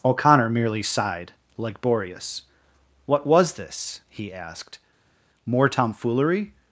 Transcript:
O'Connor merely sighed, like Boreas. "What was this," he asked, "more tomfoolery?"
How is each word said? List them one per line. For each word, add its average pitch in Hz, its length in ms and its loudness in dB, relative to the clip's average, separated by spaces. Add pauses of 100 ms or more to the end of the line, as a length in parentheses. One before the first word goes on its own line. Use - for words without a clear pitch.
O'Connor 131 460 6
merely 113 320 -2
sighed, 92 520 -4 (240)
like 110 240 -8
Boreas. 104 640 -4 (640)
"What 143 200 0
was 165 280 4
this," - 560 -14
he 101 240 -12
asked, 82 460 -16 (680)
"more 123 220 4
tomfoolery?" 131 840 0 (200)